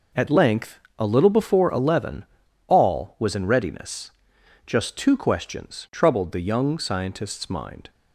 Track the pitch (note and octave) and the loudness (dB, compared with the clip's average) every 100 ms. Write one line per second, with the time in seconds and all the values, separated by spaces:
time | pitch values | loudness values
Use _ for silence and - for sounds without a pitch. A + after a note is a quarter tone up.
0 | _ - B2 D#3 C#3 G#2+ - - _ - | _ -6 2 4 4 2 -4 -20 _ -6
1 | G#2+ A#2 G3 G#3+ - F#3+ F3+ - C3+ D#3+ | 2 4 4 4 2 2 2 0 0 0
2 | - C#2+ - _ _ _ _ F3+ G#2+ C#2+ | -2 -12 -16 _ _ _ _ 4 4 0
3 | - _ G#2+ G2+ F#2 B2+ F#2 - - - | -8 _ -2 -2 0 0 0 -8 -14 -14
4 | - _ _ _ _ _ - A#3+ - - | -16 _ _ _ _ _ -2 -2 -2 -2
5 | - C#4 - F#2 - - E2 - - - | 0 2 0 -2 -4 -12 -14 -20 -18 2
6 | E3 A2+ F2 F#2 F2+ A#2 C#3 D#3+ - F#2+ | 2 2 -4 -4 -2 -2 -2 -4 -4 -4
7 | F#2 - G#2+ - - F2 G#1 - - _ | -4 -8 -12 -10 -8 -8 -8 -16 -20 _
8 | _ | _